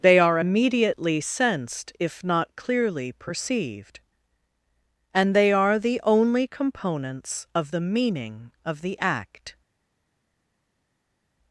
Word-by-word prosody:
They 180 Hz, 0 st, +9 dB
are 170 Hz, -2 st, +6 dB
immediately 200 Hz, -3 st, +2 dB
sensed 155 Hz, -, -2 dB
if 170 Hz, +1 st, -4 dB
not 170 Hz, -2 st, -1 dB
clearly 215 Hz, -, -2 dB
perceived; 170 Hz, -, -6 dB, 1.1 s
and 190 Hz, +1 st, +3 dB
they 205 Hz, 0 st, +7 dB
are 200 Hz, +2 st, +4 dB
the 235 Hz, +2 st, -1 dB
only 230 Hz, +4 st, +4 dB
components 170 Hz, -, -5 dB
of 165 Hz, -3 st, -2 dB
the 175 Hz, -, -3 dB
meaning 160 Hz, -, -3 dB
of 160 Hz, -1 st, -6 dB
the 185 Hz, +2 st, -6 dB
act. 160 Hz, -, -4 dB
185 Hz, 105 wpm, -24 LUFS, 155-220 Hz, 1.1 s, They